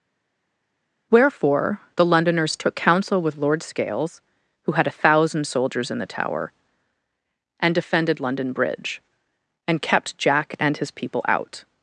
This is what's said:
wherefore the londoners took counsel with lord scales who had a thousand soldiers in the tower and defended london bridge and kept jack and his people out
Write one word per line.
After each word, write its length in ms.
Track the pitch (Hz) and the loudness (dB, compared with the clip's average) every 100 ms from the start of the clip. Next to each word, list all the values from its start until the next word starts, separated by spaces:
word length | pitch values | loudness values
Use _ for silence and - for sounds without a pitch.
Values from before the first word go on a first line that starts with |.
| _ _ _ _ _ _ _ _ _ _ _ | _ _ _ _ _ _ _ _ _ _ _
wherefore 680 | 233 277 - 147 143 - 208 _ | 6 6 2 0 2 0 -4 _
the 100 | - | 0
londoners 500 | 175 165 170 170 160 | 4 4 4 0 -2
took 200 | - - | -2 -4
counsel 460 | - - 175 - 196 | 0 2 2 0 -2
with 160 | 160 147 | -2 -2
lord 260 | 143 156 | 0 0
scales 580 | - - 98 104 160 - _ _ _ _ | -4 -6 -4 -4 -6 -8 _ _ _ _
who 80 | - | -4
had 140 | 160 - | 0 -2
a 100 | - | 2
thousand 500 | 160 156 160 160 147 | 4 4 2 -2 -2
soldiers 420 | 131 131 127 120 | -2 -2 -4 -6
in 80 | 120 | -6
the 100 | 98 | -8
tower 460 | - - 78 80 _ _ _ _ _ _ _ _ _ _ _ | -6 -4 -4 -8 _ _ _ _ _ _ _ _ _ _ _
and 140 | 170 | 0
defended 480 | 170 - 170 160 151 | 0 0 -2 0 -2
london 320 | 131 135 131 | -2 -4 -4
bridge 480 | 131 120 - - - _ _ _ _ _ _ - | -2 -4 -4 -10 -12 _ _ _ _ _ _ -4
and 140 | 165 | -4
kept 380 | - 110 - - | 0 -2 -2 -2
jack 360 | 151 143 156 - | 0 0 -2 -4
and 180 | 147 147 | -2 -2
his 140 | 143 | -6
people 340 | - 160 120 - | -8 -6 -4 -2
out 380 | 98 - - - _ | -2 -4 -16 -20 _